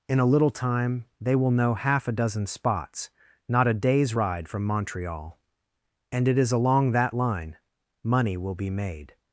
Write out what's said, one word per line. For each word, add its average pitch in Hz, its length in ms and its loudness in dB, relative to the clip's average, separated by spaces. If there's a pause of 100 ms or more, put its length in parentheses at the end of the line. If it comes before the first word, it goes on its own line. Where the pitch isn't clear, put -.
In 131 120 2
a 127 60 4
little 143 240 4
time 123 560 -2 (140)
they 127 160 0
will 131 160 2
know 120 220 2
half 135 340 0
a 127 40 -2
dozen 107 360 -2
spots - 600 -6 (380)
not 123 200 4
a 117 60 2
day's 127 420 2
ride 90 340 -2
from 104 200 -6
Montreal, 87 720 -4 (760)
and 127 160 0
it 131 100 4
is 127 140 2
along 127 400 2
that 120 240 0
line 101 440 -4 (460)
money 117 340 0
will 92 180 -6
be 95 160 -4
made. 92 440 -8 (180)